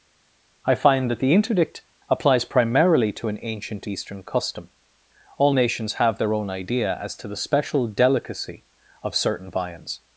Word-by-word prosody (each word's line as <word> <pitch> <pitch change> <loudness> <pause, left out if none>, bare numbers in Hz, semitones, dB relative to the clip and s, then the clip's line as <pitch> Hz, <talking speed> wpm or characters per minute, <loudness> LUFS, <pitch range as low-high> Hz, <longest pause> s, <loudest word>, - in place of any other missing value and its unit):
I - - +4
find 135 -3 +3
that 120 - -3
the 135 +3 +3
interdict 205 -3 +2 0.3
applies 130 -4 +3
primarily 125 -1 +4
to 115 - -6
an 105 -1 -4
ancient 110 -2 -7
Eastern 100 -1 -7
custom. - - -4 0.7
All 140 0 +4
nations 120 -4 +1
have 115 -3 +1
their 110 0 0
own 105 -2 -3
idea 95 +6 -2
as - - -6
to - - -11
the 105 - -8
special 140 +3 0
delicacy 125 +4 0 0.4
of - - -5
certain 95 0 0
viands. 90 -2 -6
115 Hz, 155 wpm, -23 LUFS, 105-135 Hz, 0.7 s, I